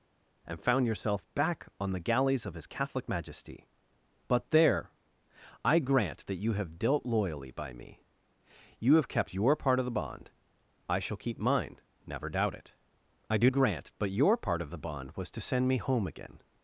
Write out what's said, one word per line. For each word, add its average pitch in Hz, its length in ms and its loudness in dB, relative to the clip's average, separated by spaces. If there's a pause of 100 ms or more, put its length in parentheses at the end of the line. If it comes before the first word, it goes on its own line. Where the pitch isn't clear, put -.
(460)
"And 85 140 -8
found 127 260 2
yourself 107 480 -2
back 160 340 -2 (120)
on 98 120 -2
the 92 100 -2
galleys 127 440 2
of 85 80 -6
his 80 120 -8
Catholic - 420 -6
Majesty. 85 600 -6 (600)
But 120 220 0
there! 151 420 4 (720)
I 147 160 4
grant 123 460 0
that 95 120 -4
you 107 160 0
have 82 240 -2
dealt 127 280 0
loyally 85 460 -2
by 71 200 -8
me. 60 320 -16 (760)
You 135 160 6
have 156 120 2
kept - 260 -2
your 113 220 2
part 127 240 2
of 123 60 -2
the 123 60 -4
bond. 65 400 -6 (580)
I 92 100 0
shall 101 180 -4
keep 110 220 -6
mine, 113 400 -2 (260)
never 76 220 -8
doubt 95 280 -2
it." - 200 -20 (540)
"I 110 80 2
do 120 120 6
grant. 123 520 2
But 101 100 0
your 143 280 4
part 85 260 -2
of 73 80 -6
the 80 100 -8
bond 69 340 -6
was 92 160 -6
to 110 100 -6
send 127 260 0
me 131 100 2
home 113 300 0
again." - 340 -10 (220)